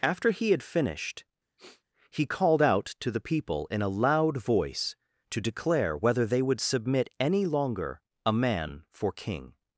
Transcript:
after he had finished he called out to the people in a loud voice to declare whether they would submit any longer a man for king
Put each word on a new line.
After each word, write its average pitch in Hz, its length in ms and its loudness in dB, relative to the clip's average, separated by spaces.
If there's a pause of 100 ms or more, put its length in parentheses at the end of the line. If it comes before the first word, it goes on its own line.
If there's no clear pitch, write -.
after 180 300 0
he 214 200 0
had 151 120 2
finished - 600 -4 (840)
he - 160 -2
called 160 380 2
out 107 380 2
to 123 100 -2
the 107 100 -2
people 78 460 -2
in 104 160 -2
a 98 120 0
loud 147 440 2
voice 90 560 0 (360)
to - 100 -2
declare 113 560 0
whether 117 280 2
they 123 160 0
would 131 200 0
submit 127 480 0 (100)
any 190 260 0
longer 123 560 -2 (260)
a 110 60 4
man 90 580 0
for 101 220 -2
king 67 420 -8 (240)